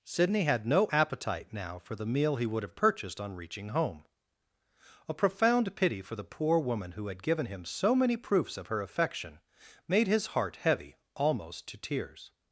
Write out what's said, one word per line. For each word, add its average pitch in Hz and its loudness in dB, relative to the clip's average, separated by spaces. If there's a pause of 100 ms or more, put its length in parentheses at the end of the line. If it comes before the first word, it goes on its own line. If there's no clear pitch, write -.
Sidney 180 2
had 120 2
no 160 4
appetite 123 -2
now 90 -6
for - -8
the 104 -8
meal 139 0
he 120 0
would 110 -2
have 98 -12
purchased 214 0
on 101 -8
reaching 90 -10
home. 110 -2 (1000)
A 156 -6
profound 226 2
pity 123 0
for 110 -8
the 101 -10
poor 156 2
woman 110 0
who 104 -6
had 92 -6
given 156 2
him 92 -8
so 226 2
many 254 4
proofs 196 0
of 90 -10
her 107 -2
affection 92 -4 (480)
made 202 4
his 208 2
heart 101 -2
heavy 85 0 (200)
almost 117 -2
to 107 -14
tears. 87 -8 (200)